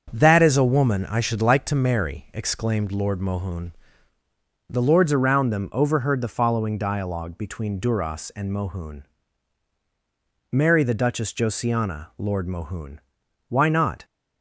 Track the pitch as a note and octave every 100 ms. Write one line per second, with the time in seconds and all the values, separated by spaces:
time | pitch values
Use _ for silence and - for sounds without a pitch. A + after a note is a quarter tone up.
0 | - A2+ D3+ E3 E3 C3+ B2+ C3+ C3 G2
1 | F#2+ A2+ - G#2+ A2 C#3 - C#3+ B2+ A#2+
2 | D#2 C#2 - - - - A2+ G#2+ G#2 G2+
3 | G2+ F#2+ F#2+ F#2 F#2 E2+ F2 - _ _
4 | _ _ _ _ _ _ _ A#2+ B2 E3+
5 | E3 C#3+ C3 C#3 C3 G#2 G2 A#2+ C#3+ D3+
6 | C3 C#3 A#2 - A#2 A#2 A2 G#2+ G2+ G2+
7 | F#2 E2+ E2+ E2 G#2 - G#2+ G2 A#2+ A2
8 | D#2+ D#2 - - G2 G2+ G2 F#2 D#2 D2
9 | - _ _ _ _ _ _ _ _ _
10 | _ _ _ _ _ B2+ D#3+ E3 B2 A2
11 | B2 - A2 - A2+ - A#2+ A#2 G#2 D#2
12 | D#2 - G2+ G2+ F2+ F2 D#2 F2 C#2+ C#2+
13 | _ _ _ _ _ A#2+ D#3 D#3+ C#3 -
14 | - _ _ _